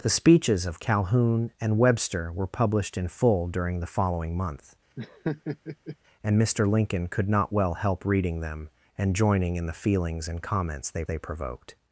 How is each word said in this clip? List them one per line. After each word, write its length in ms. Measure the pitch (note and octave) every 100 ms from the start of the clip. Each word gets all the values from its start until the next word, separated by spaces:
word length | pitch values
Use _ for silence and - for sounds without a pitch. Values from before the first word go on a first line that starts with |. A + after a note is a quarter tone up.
The 80 | A#2+
speeches 560 | - E3 E3+ - F#2+
of 160 | F2+ E2
Calhoun, 720 | - G#2 F#2 B2 A#2 A2+ A#2 _
and 180 | A2 G#2+
Webster 540 | B2 A#2+ - F2+ E2+
were 140 | F2 F#2+
published 500 | - A2+ G#2+ F#2+ -
in 140 | F2+
full 380 | - B2 F#2+ F2
during 320 | F2+ F2 F2+
the 60 | E2+
following 520 | - F#2 E2+ E2 E2+
month, 360 | F#2 C#2+ - _ _ - G#2+ - D#3+ D3+ - C#3 - D3 - D3+ _ _
and 140 | G#2+ G#2
Mister 280 | A2 - G2+
Lincoln 420 | A2 G#2+ F2+ F2
could 200 | - G2
not 240 | G#2 -
well 220 | G#2 F#2
help 320 | E2+ G#2 F2+ G2
reading 340 | G2 F2+ E2
them 300 | D#2+ D2+ D#2 _ _ -
and 160 | G2
joining 440 | F#2 G#2+ G2 F2+ F2
in 80 | E2
the 80 |
feelings 560 | - G#2+ G2 E2+ E2 D#2+
and 120 | E2
comments 480 | - G2+ E2+ D2 -
they 140 | E2
they 140 | D#2 D#2+
provoked. 580 | - D#2 C2+ B1 - - _